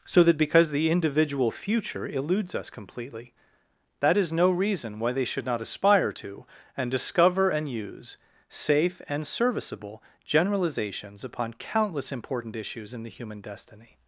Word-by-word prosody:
So 175 - +7
that 170 -2 +5
because 155 +1 +5
the 150 +3 +1
individual 150 -6 +2
future 220 +1 -3
eludes 180 +8 -2
us - - -3
completely 120 +3 -12 0.7
that 150 +6 +4
is 185 -5 +2
no 175 +3 +4
reason 180 - -1
why 120 +2 0
they 130 +1 -1
should 125 - -2
not 120 -2 -2
aspire 200 - +3
to, 100 - -10 0.3
and 130 -2 -3
discover 180 +8 +4
and 150 -3 -2
use, 110 -5 -8 0.3
safe 160 +5 +1
and 145 +1 -2
serviceable, 130 - -1 0.2
generalizations 150 - -1
upon 120 -2 -6
countless 165 - -2
important 120 -3 -6
issues 110 0 -7
in 115 -2 -9
the 115 - -10
human 110 -3 -11
destiny. 105 +2 -13
145 Hz, 150 wpm, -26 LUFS, 115-175 Hz, 0.7 s, So